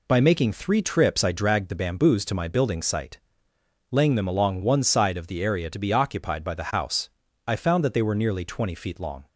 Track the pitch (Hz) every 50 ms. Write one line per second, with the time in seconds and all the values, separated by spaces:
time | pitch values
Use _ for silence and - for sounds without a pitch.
0 | _ - 131 123 131 160 175 - 143 110 95 - - - 202 220 185 - - 170
1 | 147 98 - - - 92 87 - 101 104 107 104 95 87 95 87 92 87 87 90
2 | 151 170 127 101 - - 101 92 85 82 - 123 135 113 90 80 - - - 78
3 | 65 67 - - _ _ _ _ _ _ _ _ _ _ _ _ _ _ 123 135
4 | 151 151 135 110 95 92 90 98 101 98 95 92 92 113 135 143 127 - - 117
5 | 107 98 90 90 82 85 98 85 92 107 104 90 82 82 - 107 98 98 104 123
6 | 139 - - 95 - 90 78 78 80 90 82 82 80 - - 98 71 65 - -
7 | - - _ _ _ _ _ _ _ - 113 - - 165 175 175 151 131 - 120
8 | 110 107 104 104 113 113 98 92 90 - - - 117 95 85 - - 92 85 -
9 | 90 78 69 67 69 _ _